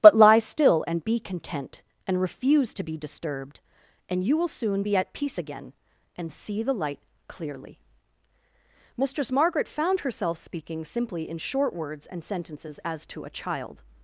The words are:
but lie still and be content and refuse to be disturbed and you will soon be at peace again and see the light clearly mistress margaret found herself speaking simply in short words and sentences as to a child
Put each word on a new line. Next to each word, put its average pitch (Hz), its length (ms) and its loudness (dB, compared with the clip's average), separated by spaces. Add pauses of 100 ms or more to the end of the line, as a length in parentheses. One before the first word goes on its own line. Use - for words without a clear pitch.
but 214 160 12
lie 220 220 10
still 214 480 4
and 170 180 -2
be 226 140 0
content - 640 -8 (240)
and 185 120 0
refuse 254 540 2
to - 100 -4
be 160 160 -4
disturbed 143 640 -6 (500)
and 180 140 0
you 254 140 2
will 339 100 0
soon 202 380 -2
be 202 120 0
at 190 180 0
peace - 260 -4
again 135 340 -8 (460)
and 165 160 -6
see 208 300 -6
the 254 100 -2
light 151 260 -4 (300)
clearly 143 500 -10 (1200)
mistress 262 340 -2
margaret 285 380 0
found 359 320 -2
herself 175 360 -2
speaking 160 460 -8
simply 170 460 -6
in 165 80 -8
short 269 360 -2
words 151 340 -8
and 170 180 -10
sentences 156 580 -8
as 165 220 -6
to - 180 -10
a 147 60 -12
child - 540 -8 (220)